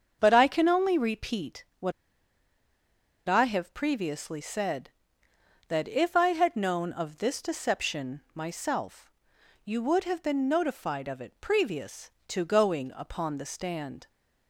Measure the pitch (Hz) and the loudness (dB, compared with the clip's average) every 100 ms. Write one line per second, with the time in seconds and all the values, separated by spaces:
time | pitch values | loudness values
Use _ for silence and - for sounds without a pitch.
0 | _ _ 214 233 277 - 339 359 381 349 | _ _ 6 8 6 4 4 4 4 2
1 | 226 214 - 220 139 - - _ 185 - | 2 -2 -4 -4 -6 -10 -20 _ -6 -6
2 | _ _ _ _ _ _ _ _ _ _ | _ _ _ _ _ _ _ _ _ _
3 | _ _ - 196 254 208 170 - 294 262 | _ _ 2 4 4 0 -4 -4 -2 -2
4 | 170 147 - 156 - 214 196 139 - _ | -4 -6 -8 -10 -8 -4 -2 -4 -8 _
5 | _ _ _ _ _ _ _ 160 151 269 | _ _ _ _ _ _ _ -4 -2 0
6 | 339 349 359 320 349 220 190 175 175 - | 2 4 4 4 2 2 0 0 -4 -6
7 | 156 156 226 - - 320 - 190 - 156 | -8 -2 -4 -2 -6 -4 -2 -2 -2 -4
8 | 131 143 _ 160 160 175 - 240 101 - | -8 -10 _ -10 -8 -6 -4 -4 -4 -14
9 | - _ _ _ _ _ - 226 233 359 | -20 _ _ _ _ _ -6 -4 2 0
10 | 349 349 294 277 262 320 311 - 165 143 | 0 -4 -2 0 2 2 0 -4 -6 -4
11 | 139 131 120 _ - 427 277 151 101 - | -6 -8 -12 _ 0 0 2 -4 -8 -14
12 | - _ - 190 165 208 208 156 131 - | -20 _ -8 -4 2 4 4 0 -4 -10
13 | 151 - 160 143 - - 185 170 143 127 | -10 -6 -4 -4 -8 -8 -6 -6 -8 -12
14 | - _ _ _ | -18 _ _ _